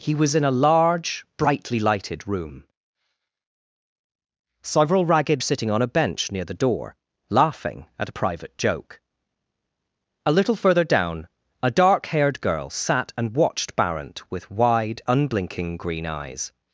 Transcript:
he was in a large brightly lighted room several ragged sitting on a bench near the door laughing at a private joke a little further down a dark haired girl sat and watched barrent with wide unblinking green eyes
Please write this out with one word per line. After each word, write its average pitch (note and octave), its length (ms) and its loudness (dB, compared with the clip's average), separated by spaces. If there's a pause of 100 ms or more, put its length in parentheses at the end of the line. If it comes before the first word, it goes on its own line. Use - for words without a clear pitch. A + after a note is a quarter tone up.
he D3+ 140 -2
was D3 180 2
in D#3 100 2
a C#3+ 60 2
large E3 760 2 (120)
brightly C#3+ 420 0
lighted G#2+ 480 -2
room D#2+ 360 -6 (2000)
several E3 420 2
ragged D#3 380 2
sitting A#2+ 280 -2
on G#2+ 140 2
a B2+ 60 0
bench A#2+ 420 -2
near F#2+ 140 -4
the E2+ 100 -8
door F2+ 400 -2 (340)
laughing B2+ 580 0 (120)
at - 100 -6
a - 40 -12
private F2 480 -6
joke F2 420 -2 (1300)
a D3+ 80 2
little G3 220 2
further F3 280 2
down E2+ 420 0 (380)
a B2+ 60 2
dark F#3 380 4
haired C#3+ 340 0
girl D#2 280 -2
sat - 460 -4
and A2+ 180 -4
watched - 440 -2
barrent D#2+ 520 -4
with F#2 220 -8
wide A2+ 560 2
unblinking G2+ 680 0
green E2 280 -4
eyes C#2+ 460 -8 (220)